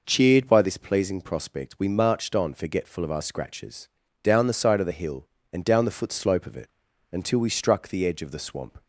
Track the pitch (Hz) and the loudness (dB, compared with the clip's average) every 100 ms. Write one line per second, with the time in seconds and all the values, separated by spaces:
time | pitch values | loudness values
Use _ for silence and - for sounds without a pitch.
0 | - - 131 131 131 110 95 - - 98 | -2 4 6 6 6 4 4 -4 -2 -2
1 | 95 95 - 80 - 69 65 - 98 104 | 0 -6 -6 -8 -8 -10 -12 -4 -2 2
2 | 113 110 - 107 82 67 82 90 - - | 2 0 -2 -2 -2 -6 -4 -4 -6 -8
3 | 80 76 - - 65 - 57 - - _ | -4 -4 -6 -8 -10 -12 -16 -16 -20 _
4 | _ _ 107 113 123 113 117 101 87 87 | _ _ 4 4 4 2 2 2 0 -4
5 | 82 67 - _ _ 90 87 113 117 - | -8 -8 -14 _ _ -6 0 2 2 -4
6 | - - 98 90 - 62 55 _ _ _ | -6 -2 0 0 -2 -16 -18 _ _ _
7 | _ 87 - 123 117 - - 101 - 95 | _ -8 -2 0 0 0 2 0 0 -2
8 | 90 85 73 73 - 71 60 - | -2 -2 -8 -10 -10 -10 -12 -16